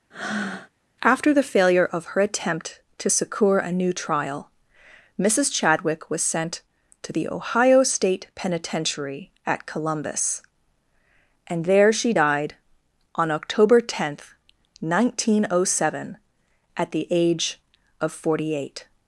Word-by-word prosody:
After 280 +3 +5
the 280 -2 +3
failure 185 -8 +4
of 170 -2 -6
her 195 - -1
attempt 205 +1 -3 0.2
to - - -3
secure 195 -3 +3
a 175 - -5
new 180 0 0
trial 145 -6 -4 0.7
Missus 220 +9 +3
Chadwick 160 - 0
was 160 +2 -1
sent 165 0 -2 0.4
to - - -10
the - - -3
Ohio 260 +3 +4
State 200 -7 0
Penitentiary 160 -3 -5 0.2
at - - -3
Columbus, 155 -2 -2 1.1
and 170 -2 -5
there 200 +3 +6
she 225 +1 0
died 150 -4 +1 0.6
on 165 -2 0
October 215 +9 +4
tenth, 150 -10 -6 0.5
nineteen 215 +3 +1
oh 180 +1 +2
seven, 155 -5 -1 0.6
at 175 - -4
the 160 - -4
age 170 -1 +1 0.4
of 155 0 -2
forty 155 -1 -2
eight. 140 -2 -8
175 Hz, 120 wpm, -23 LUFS, 155-210 Hz, 1.1 s, there